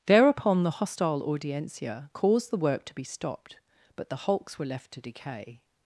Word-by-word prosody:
Thereupon 210 -4 +7
the 170 - +2
hostile 160 -6 -1
audiencia 145 -1 -5
caused 230 +5 +3
the 225 - 0
work 150 -7 0
to - - -13
be 135 - -8
stopped, 130 - -8 0.4
but - - -10
the - - -5
hulks 195 +9 -2
were 155 - -5
left 130 -1 -8
to 130 - -13
decay. 120 -1 -12
150 Hz, 175 wpm, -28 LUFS, 135-200 Hz, 0.4 s, Thereupon